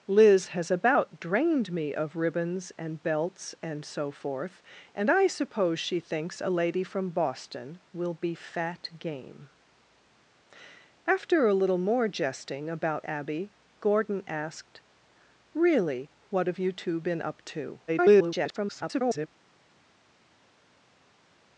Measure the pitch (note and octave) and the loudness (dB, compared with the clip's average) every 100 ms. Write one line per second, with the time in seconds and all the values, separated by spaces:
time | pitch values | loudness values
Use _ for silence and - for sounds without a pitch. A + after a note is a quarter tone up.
0 | - G3+ A3 F#3+ - F3 E3 F3+ A#3 C4 | 4 8 8 8 4 -6 -2 2 4 4
1 | - - E3+ G3+ E4 D4+ F#3 E3+ D3+ - | 2 -8 -2 0 2 2 0 -2 -2 -2
2 | D#3 E3 E3 E3+ E3+ F#3 F3+ - E3 D#3+ | -4 0 0 0 -4 -6 -8 -10 -10 -6
3 | E3+ D#3 E3+ - - - E3 D3+ C#3+ - | -2 -2 -2 -6 -16 -12 -8 -8 -8 -6
4 | C#3+ - C#3+ C3 F3+ - - - - - | -6 -6 -6 -6 -8 -12 -20 -20 -14 -2
5 | G#3 F#4 F#4+ - C#4 - F3+ E3 - F3 | 2 4 2 0 -6 0 0 0 -2 -4
6 | - D#3+ E3+ - - F3 E3+ F3+ F#3 G3 | -4 -6 -6 -6 -2 0 0 -2 -4 -4
7 | F#3+ E3+ D3+ B2 - - B2 F3 _ E3+ | -4 -2 -2 -4 -12 -12 -12 -16 _ -6
8 | F3 E3 F3 E3+ - F3 E3 F3 - E3 | -6 -4 -6 -6 -8 -6 -6 -8 -16 -10
9 | E3+ C#3 A#2 D3 C#3+ _ _ _ _ _ | -8 -8 -12 -18 -20 _ _ _ _ _
10 | _ _ _ _ _ - - - - _ | _ _ _ _ _ -20 -20 -20 -20 _
11 | - F#4+ - E4+ A3+ G3 F#3+ F3+ F#3 B3 | 0 0 2 4 4 4 4 2 2 0
12 | A3 - C#3+ C3 - C#3 D3+ E3 E3 D3+ | 0 0 -4 -4 -10 -8 -6 -2 -2 -2
13 | - D3+ D3 D3+ G#3 _ _ _ G#3 G#3 | -4 -6 -4 -6 -6 _ _ _ 2 2
14 | G#3 G3 - D#3 D#3 - - - _ _ | 0 -6 -4 -6 -6 -10 -20 -20 _ _
15 | _ _ _ _ _ D#4 F4 C#4+ E3+ B2+ | _ _ _ _ _ 2 4 4 2 -2
16 | C#3+ _ _ F#3+ F3+ F3 F#3 F#3 - E3 | -8 _ _ 0 0 0 -2 -2 -4 -2
17 | E3+ E3 D3+ - - D#3+ B2+ G#2 - E3 | -2 -2 -4 -8 -12 -10 -10 -10 -4 4
18 | F3 G#3 E3+ E3+ D3+ - G3+ - E3 - | 8 8 6 -2 -4 -4 -6 -6 -6 -2
19 | B3+ D3 D#3 _ _ _ _ _ _ _ | -2 -2 -6 _ _ _ _ _ _ _
20 | _ _ _ _ _ _ _ _ _ _ | _ _ _ _ _ _ _ _ _ _
21 | _ _ _ _ _ | _ _ _ _ _